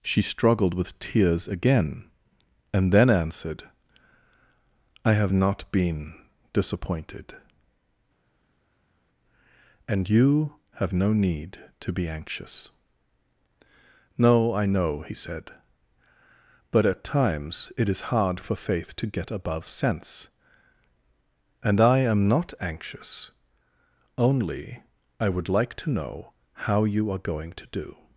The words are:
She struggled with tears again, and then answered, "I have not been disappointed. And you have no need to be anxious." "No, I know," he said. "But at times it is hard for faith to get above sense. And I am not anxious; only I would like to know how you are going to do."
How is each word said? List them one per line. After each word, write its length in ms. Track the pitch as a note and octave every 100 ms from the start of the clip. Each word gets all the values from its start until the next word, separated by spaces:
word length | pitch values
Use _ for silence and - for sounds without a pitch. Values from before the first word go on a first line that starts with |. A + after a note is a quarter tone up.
She 180 | - -
struggled 520 | - - A2+ A2+ F#2+
with 240 | F2+ F2 -
tears 500 | - A#2 F2+ E2+ -
again, 600 | F2+ B2 C3 D#2 C2 - _ _ _ _ _ _
and 180 | G2 F#2
then 180 | G2+ B2+
answered, 600 | G2 E2 - E2 D#2+ - _ _ _ _ _ _ _ _ _ _ _ _ _
"I 80 | A2+
have 200 | G#2+ G2+
not 380 | F#2+ F#2+ G2 -
been 420 | G2 F2+ D#2 D2+ - _ _ _
disappointed. 840 | G#2+ - G2 - E2 D2+ C2+ - - _ _ _ _ _ _ _ _ _ _ _ _ _ _ _ _ _ _ _ _ _ _ _ _ -
And 220 | G2+ F#2
you 460 | A2 C3+ D3 D3+ - _
have 180 | - F2+
no 220 | F2+ G2+
need 460 | G#2+ F#2+ D#2 E2 - - _
to 100 | -
be 160 | F2+ E2+
anxious." 640 | D#2 - - - - - _ _ _ _ _ _ _ _ _ _ _ _ _ _ -
"No, 360 | A#2+ A#2+ A#2
I 120 | G2+ G2+
know," 360 | G2 E2+ D2
he 100 | -
said. 380 | - - D#2+ - - _ _ _ _ _ _ _ _ _ _ _
"But 140 | A#2 G2+
at 180 | F#2
times 680 | - D3 B2 D2+ D2 - - -
it 100 | G#2
is 220 | F#2+ -
hard 300 | A#2 F#2+ F2+
for 160 | - G#2
faith 400 | - F2 - -
to 180 | G#2+
get 180 | F#2 E2
above 360 | G#2 E2+ D#2+ -
sense. 640 | - C3 D#2+ - - - _ _ _ _ _ _ _ _ _ _ _ _ _
And 160 | A2 G2+
I 200 | A#2 C3
am 280 | B2+ G#2 G2+
not 260 | C3 E3+ -
anxious; 720 | F2 D#2+ - - - - - _ _ _ _ _ _ _ _ -
only 640 | B2 C3+ F2 C#2 A2 A#2+ _ _ _ _
I 100 | G#2+
would 180 | F2+ E2+
like 280 | F#2+ A#2+ -
to 160 | D#3+
know 420 | G#2+ C2+ - - _ _ - -
how 180 | G#2
you 280 | G#2+ G#2 G#2+
are 200 | F#2+ -
going 220 | D#2 D#2+
to 140 | - -
do." 300 | G2 - - _